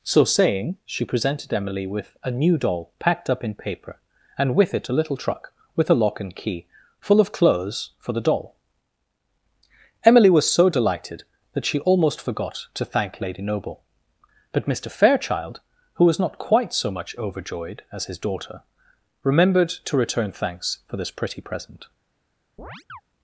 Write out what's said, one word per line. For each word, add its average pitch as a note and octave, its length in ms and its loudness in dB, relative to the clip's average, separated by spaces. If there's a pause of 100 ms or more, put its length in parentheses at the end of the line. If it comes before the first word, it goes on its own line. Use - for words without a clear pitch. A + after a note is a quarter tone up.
So - 200 4
saying, C3+ 600 0
she - 200 -6
presented C#3 480 -4
Emily G2 320 -4
with G2+ 380 -8
a C3 80 -4
new D3+ 260 2
doll F2+ 420 -2
packed - 300 0
up B2+ 140 -2
in A2 100 -4
paper, - 460 -10 (380)
and C3+ 180 0
with F#3 180 4
it - 160 -4
a B2+ 40 -2
little C#3+ 240 0
truck, - 340 -6 (240)
with D#3+ 140 0
a F3 40 6
lock A#2+ 260 2
and F#2+ 160 -8
key, F2+ 320 -8 (320)
full G#3 200 4
of G3+ 120 2
clothes G2+ 680 0
for - 140 -8
the A2+ 80 -2
doll. B2 340 -2 (1500)
Emily A3+ 260 8
was D#3+ 200 4
so F3+ 200 4
delighted F#2+ 540 -2 (300)
that C3+ 120 -4
she D3 140 -2
almost F3+ 420 2
forgot - 540 -6
to - 100 -4
thank G#2 340 -4
Lady F#2+ 220 -6
Noble; G2+ 400 -4 (720)
but B2+ 160 0
Mister B2 180 -4
Fairchild, G#2+ 720 0 (360)
who F3 100 4
was E3 120 4
not F#3 200 -4
quite A3 340 0
so - 180 -4
much F#2 280 -8
overjoyed F#2 640 -8 (100)
as G2+ 140 -8
his F#2 120 -10
daughter, F#2 440 -8 (600)
remembered F3 460 4
to - 300 -6
return A2+ 340 0
thanks - 460 -6 (100)
for - 80 -8
this F#2+ 160 -6
pretty - 300 -8
present. - 460 -12 (1400)